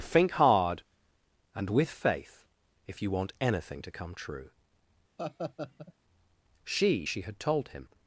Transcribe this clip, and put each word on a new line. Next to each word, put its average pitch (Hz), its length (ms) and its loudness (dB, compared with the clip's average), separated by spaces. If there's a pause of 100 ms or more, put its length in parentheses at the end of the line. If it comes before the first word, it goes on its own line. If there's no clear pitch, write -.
"Think 180 300 4
hard, 95 500 6 (720)
and 101 160 -4
with 139 220 2
faith, - 560 -4 (400)
if - 160 -8
you 101 80 -2
want 95 280 -2
anything 90 440 -2
to - 80 -14
come 87 240 -10
true," 67 340 -12 (2250)
she 139 440 0
she 95 180 -6
had 104 160 -10
told 151 320 -2
him. 65 180 -14 (180)